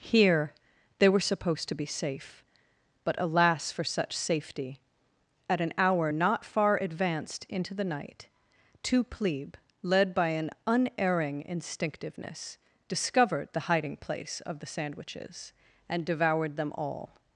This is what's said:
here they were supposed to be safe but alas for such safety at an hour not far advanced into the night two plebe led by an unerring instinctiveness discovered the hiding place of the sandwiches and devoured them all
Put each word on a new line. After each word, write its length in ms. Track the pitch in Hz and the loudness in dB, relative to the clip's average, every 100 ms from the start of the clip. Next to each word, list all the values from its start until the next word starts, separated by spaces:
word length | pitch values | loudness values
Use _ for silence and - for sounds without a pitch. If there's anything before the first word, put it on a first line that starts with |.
here 480 | - 226 196 160 147 _ _ _ _ _ | 4 6 8 6 2 _ _ _ _ _
they 100 | 196 | 6
were 120 | 196 | 6
supposed 500 | - 196 175 156 - | 2 -2 0 -2 -4
to 60 | |
be 100 | 151 | -6
safe 580 | 147 - 156 135 - - _ _ _ _ _ _ | -6 -4 -6 -6 -12 -20 _ _ _ _ _ _
but 180 | - - | -4 -2
alas 500 | 175 170 170 160 - | 2 4 4 4 -4
for 120 | - | -6
such 340 | 165 - - - | -4 -4 -4 -6
safety 640 | - 160 - - 131 139 _ _ _ _ _ _ - | -2 -2 -2 -8 -8 -10 _ _ _ _ _ _ -4
at 140 | 180 | 0
an 120 | 165 - | 0 2
hour 340 | 185 180 156 | 2 4 2
not 360 | 151 180 226 | 2 2 0
far 340 | - 220 208 208 | -2 2 4 2
advanced 680 | 190 160 185 156 - - - | 0 -2 0 0 -6 -12 -6
into 240 | 196 175 | -6 -4
the 100 | 196 | -4
night 460 | 190 147 - - - _ _ _ _ _ | -4 -4 -8 -16 -20 _ _ _ _ _
two 200 | - 254 | 0 2
plebe 520 | 233 - 202 139 - - _ _ | 0 -2 -2 -2 -8 -16 _ _
led 300 | 180 190 196 | 2 4 4
by 160 | 180 165 | 2 0
an 220 | 160 156 - - | 0 -4 -6 0
unerring 760 | 240 254 - 185 175 147 143 - | 2 2 0 2 2 0 -4 -6
instinctiveness 1120 | 175 - - 160 - 156 - - 156 - - _ _ _ | -8 -6 -6 -6 -4 -10 -10 -12 -12 -14 -16 _ _ _
discovered 600 | 190 - 254 233 143 151 | -4 2 4 4 2 -4
the 80 | 160 | -6
hiding 360 | - 165 143 147 | 0 0 0 -10
place 440 | - 151 - - | -8 -8 -6 -10
of 140 | - 147 | -10 -10
the 80 | - | -8
sandwiches 840 | - 147 151 - - - - - _ _ _ _ | -6 -6 -8 -12 -12 -12 -14 -18 _ _ _ _
and 160 | 175 | -4
devoured 520 | 165 156 160 160 156 147 | -2 2 2 2 0 -2
them 160 | 147 | -6
all 420 | - 147 127 - _ _ | -4 -6 -6 -10 _ _